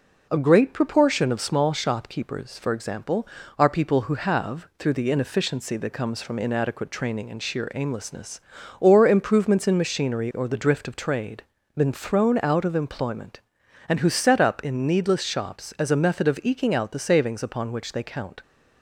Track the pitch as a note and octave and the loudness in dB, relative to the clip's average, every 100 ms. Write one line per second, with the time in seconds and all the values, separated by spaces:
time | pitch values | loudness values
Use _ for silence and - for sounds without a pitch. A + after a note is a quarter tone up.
0 | _ _ _ D#3+ C#3 F3 C4 - D4 D4+ | _ _ _ 0 6 6 6 0 2 6
1 | C#4+ - C3 A#2 - D3 D3+ D#3 D3+ A#2 | 4 4 0 0 -2 0 0 0 -2 -4
2 | - - A#2 G#2 B2 - B2 A2+ A2+ G#2 | -6 -10 -8 -8 -10 -6 -4 -4 -6 -8
3 | A#2+ F#3 - - - - D3 - D3+ C#3 | -4 -4 -4 -16 -18 0 2 2 0 0
4 | A#2+ C#3+ G3 D3+ - D3 - _ D#3 C3+ | 0 -4 0 -2 -2 -10 -14 _ -2 0
5 | A#2+ D3 B2 G3 - C3 - A2+ A2 - | 0 0 0 -2 -2 -6 -6 -6 -6 -4
6 | A#2 A#2 - A#2 A#2+ A#2 A#2 - G#2+ - | -6 -6 -6 -4 -2 -2 -2 -4 -10 -6
7 | B2 A2 A2 A2+ - C3 A2+ - C#3+ A#2 | -4 -4 -8 -10 -8 -6 -6 -6 -6 -6
8 | - F#2 - - _ - - - F#3 G3+ | -10 -14 -14 -18 _ -20 -20 4 8 8
9 | A3+ G3 - G#3+ G#3 G3 - F#3 E3+ - | 8 4 4 2 4 2 2 0 0 -2
10 | C3+ A#2 A#2 - B2+ C3 C#3+ C#3+ - - | -2 -2 -4 -4 -4 0 2 0 -4 -8
11 | - C3 G#2+ A2 _ _ _ - C#3 B2 | -4 -4 -6 -14 _ _ _ -2 0 -2
12 | - G3+ A3 A#3+ D3 D#3 F3 E3 D3 - | -2 2 2 2 2 0 0 -2 -4 -6
13 | B2 A2 G2+ - _ _ _ _ - E3 | -6 -6 -12 -20 _ _ _ _ -4 0
14 | E3 - - B3+ C3 - D3 B2+ C3+ F3+ | 2 2 2 4 2 0 -6 -2 0 0
15 | F#3 F#3 - B2+ G2 - - - D3 C#3+ | 0 -2 -2 -6 -6 -12 -16 -6 0 2
16 | F3 - D3 C#3 A#3 C4 B3 C#3+ A2 C#3 | 2 2 0 0 -2 -2 0 0 -2 -6
17 | - E3+ A#2+ A2+ A#2+ B2 A2+ A#2 - A#2+ | 2 2 2 -4 -6 -6 -4 -6 -6 -8
18 | A#2 - G2 - _ _ _ _ | -8 -8 -10 -12 _ _ _ _